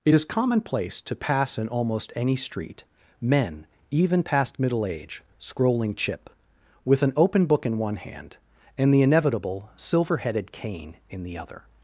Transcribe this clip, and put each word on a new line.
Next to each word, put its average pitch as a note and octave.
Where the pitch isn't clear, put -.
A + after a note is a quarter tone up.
It D3+
is D3+
commonplace A3
to -
pass C3+
in A2
almost A2+
any B2+
street -
men A#2
even F3
past C#3
middle A#2+
age -
scrolling A#2+
chip -
with C3+
an C3+
open F#3
book D3
in A2+
one G#2
hand C#2+
and C3+
the C#3
inevitable B2+
silver E3+
headed A2
cane E2
in F#2
the F2
other. -